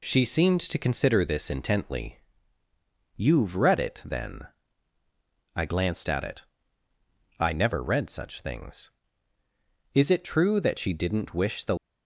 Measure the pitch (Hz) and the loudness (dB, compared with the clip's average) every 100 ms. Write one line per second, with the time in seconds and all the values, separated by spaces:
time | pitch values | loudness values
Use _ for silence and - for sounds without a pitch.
0 | - 131 123 - 185 180 - 151 131 - | 2 2 2 4 4 2 0 -2 0 2
1 | 131 110 80 76 - 69 - 104 76 65 | 4 4 2 0 0 -2 0 -2 0 -6
2 | 55 - _ _ _ _ _ _ _ _ | -8 -14 _ _ _ _ _ _ _ _
3 | _ - 110 160 101 92 147 190 60 - | _ -2 2 4 2 2 2 2 -2 -6
4 | - 62 53 50 - _ _ _ _ _ | -8 -6 -6 -10 -14 _ _ _ _ _
5 | _ _ _ _ _ - 82 87 92 82 | _ _ _ _ _ -6 -2 0 0 0
6 | - 71 50 - _ _ _ _ _ _ | -2 -2 -4 -10 _ _ _ _ _ _
7 | _ _ _ _ 82 78 110 78 64 127 | _ _ _ _ -2 0 0 0 -2 -2
8 | 107 - - - - 57 - - - _ | -2 -8 -8 -10 -10 -10 -10 -10 -10 _
9 | _ _ _ _ _ _ _ _ _ 139 | _ _ _ _ _ _ _ _ _ 2
10 | 143 180 - 156 190 214 143 - - 80 | 4 2 0 0 2 2 0 -2 -4 -2
11 | 87 107 87 85 101 - - 90 _ _ | 0 -2 -2 0 -2 -2 -4 -4 _ _